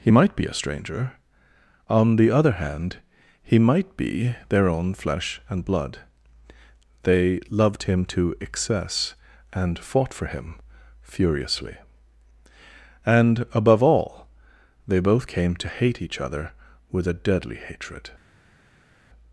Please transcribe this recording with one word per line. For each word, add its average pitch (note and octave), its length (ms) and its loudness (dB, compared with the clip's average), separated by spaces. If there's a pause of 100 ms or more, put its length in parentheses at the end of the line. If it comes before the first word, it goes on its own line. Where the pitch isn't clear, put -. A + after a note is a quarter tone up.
He A2+ 100 4
might C3 280 6
be D#2 80 -2
a D2+ 80 -8
stranger; - 640 -8 (680)
on A2+ 260 4
the A2 160 6
other C#3+ 220 4
hand, D#2+ 460 -6 (440)
he A2+ 160 4
might C3 380 2
be F2 360 -2 (140)
their G2 220 2
own E2+ 240 -2
flesh - 560 -6
and F2+ 160 -6
blood. D#2+ 340 -4 (1040)
They F#2 460 2
loved G#2 340 0
him F2+ 240 0 (120)
to F2 220 0
excess - 760 -6 (380)
and F2 260 -2
fought - 340 -2
for - 140 -8
him D#2 320 -12 (420)
furiously. C#2+ 760 -2 (1300)
And, A#2 480 4
above A2 260 6
all, C3+ 460 0 (600)
they F#2 120 2
both G#2 280 2
came F2 300 -2
to - 140 -8
hate A#2+ 320 -2
each - 180 -10
other C#2+ 320 -8 (400)
with F2+ 160 -2
a F2 60 -2
deadly E2+ 420 -2
hatred. - 540 -16 (1200)